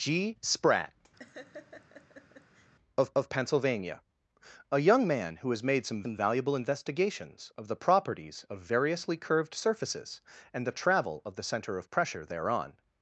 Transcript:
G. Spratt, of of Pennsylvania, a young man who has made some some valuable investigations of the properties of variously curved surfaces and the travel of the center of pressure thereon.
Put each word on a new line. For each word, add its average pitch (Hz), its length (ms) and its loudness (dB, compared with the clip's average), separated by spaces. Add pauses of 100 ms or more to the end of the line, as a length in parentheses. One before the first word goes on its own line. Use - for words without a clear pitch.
G. 202 380 0
Spratt, 104 520 2 (2000)
of 135 180 2
of 139 160 2
Pennsylvania, 120 720 0 (680)
a 139 60 2
young 202 300 6
man 95 300 0
who 127 120 -4
has 113 140 0
made 135 240 0
some 107 160 -4
some 110 160 -6
valuable 127 400 2
investigations 139 1000 -4
of 110 120 -14
the 110 80 -2
properties 120 760 0
of 98 120 -10
variously 147 540 0
curved 160 380 0
surfaces - 680 -4 (360)
and 123 100 -4
the 120 60 0
travel 131 520 0
of 98 120 -10
the 104 80 -8
center 107 340 -4
of 87 140 -10
pressure 104 340 -2
thereon. 85 520 -4 (240)